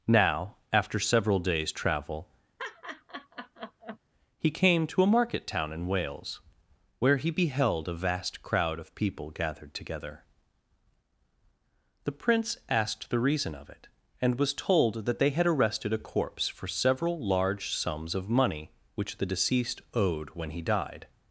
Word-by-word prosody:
Now, 105 -4 +4 0.2
after 105 0 +3
several 105 -1 +3
days' 85 -3 0
travel, 75 +1 -3 2.1
he 160 - +2
came 170 -1 +5
to 185 - +3
a 195 +3 +5
market 240 +1 +2
town 75 0 -2
in 85 +2 -6
Wales, 90 -6 -3 0.6
where 135 +4 +5
he 160 +5 -1
beheld 140 - +1
a 85 - -2
vast 90 +1 -3
crowd 80 0 0
of 80 - -15
people 95 -7 -3
gathered 80 -1 -6
together. - - -8 1.8
The 145 - -2
Prince 230 - +1
asked 110 0 0
the 120 - +1
reason 140 - +1
of 70 0 -15
it, - - -19 0.3
and 125 -1 +2
was 140 0 +2
told 115 - +2
that 120 - 0
they 140 - +4
had 175 +5 +1
arrested 110 -9 +2
a 110 - +2
corpse - - -2
for - - -9
several 145 +4 +1
large 95 0 0
sums 80 -1 -2
of 95 +2 -4
money 115 -12 +1 0.2
which - - -5
the 95 - -1
deceased 120 +7 +1
owed 85 -9 0
when 80 -2 -7
he 85 +1 -6
died. - - -2
110 Hz, 145 wpm, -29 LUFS, 85-140 Hz, 2.1 s, came